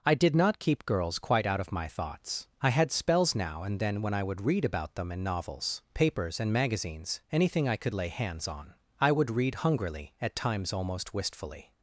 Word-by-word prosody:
I 150 +1 +6
did 170 0 +5
not 195 +6 +5
keep 150 -6 0
girls 90 -5 0
quite 110 -2 +3
out 95 -1 +1
of 95 - -5
my 85 -4 -3
thoughts, - - -6 0.2
I 135 - +6
had 160 +5 +4
spells 170 -1 +4
now 80 -3 -3
and 100 0 -4
then 105 -1 -1
when 105 -1 -2
I 100 -1 0
would 95 0 -5
read 165 - +2
about 80 -3 -3
them 90 -2 -6
in 90 +1 -6
novels, 90 -3 -3
papers 115 - +1
and 110 -1 0
magazines, 110 -10 -1
anything 165 -3 +3
I 110 - +2
could 125 0 -4
lay 90 -3 -2
hands 85 -2 -4
on. 75 -2 -10 0.3
I 140 +1 +7
would 150 -5 +3
read 125 0 +1
hungrily, 90 - -1
at - - -3
times 105 -6 -1
almost 95 +2 -4
wistfully. 100 -2 -5
105 Hz, 210 wpm, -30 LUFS, 90-140 Hz, 0.3 s, I